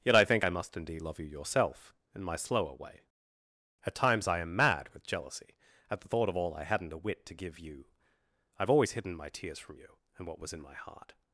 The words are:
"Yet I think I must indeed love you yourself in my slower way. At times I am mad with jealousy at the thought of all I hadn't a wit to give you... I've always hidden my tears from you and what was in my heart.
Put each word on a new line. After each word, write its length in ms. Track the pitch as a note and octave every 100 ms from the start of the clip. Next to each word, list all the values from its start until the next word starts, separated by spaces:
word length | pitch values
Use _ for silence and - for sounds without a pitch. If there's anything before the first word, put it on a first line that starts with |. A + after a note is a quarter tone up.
"Yet 120 | -
I 100 | A2+
think 200 | G2+ A2+
I 60 | F#2+
must 280 | F2 - -
indeed 260 | D#2+ D#2+
love 180 | D#2+ D#2
you 60 |
yourself 680 | D2+ D2 D2 C3+ F#2 - - _ _
in 80 | G2+
my 140 | F#2 E2
slower 380 | - A#2+ D#2+
way. 260 | C2 - - _ _ _ _ _ _ _ _
At 100 | -
times 320 | - C3 A2 F#2+
I 120 | F2
am 180 | E2 F#2
mad 320 | C#3+ D#2 C2
with 140 | D#2 -
jealousy 500 | F#2 C2+ - - _ _ _ _
at 100 | G2
the 80 | -
thought 200 | A#2 G#2+
of 80 | F2+
all 180 | F2
I 100 | D#2
hadn't 280 | D2+ G#2+ -
a 40 | D#2+
wit 280 | G2+ - -
to 80 |
give 240 | - F#2 D#2
you... 280 | D#2+ C#2+ - _ _ _ _ _ _ -
I've 120 | G2
always 220 | D3 A2+
hidden 220 | A#2 F#2+
my 140 | E2+ D2+
tears 300 | - E2+ D2
from 200 | - C#2+
you 200 | - _ _ -
and 100 | F2
what 120 | D#2+
was 140 | D#2
in 100 | E2
my 120 | C#2+
heart. 400 | C#2+ - - - _ _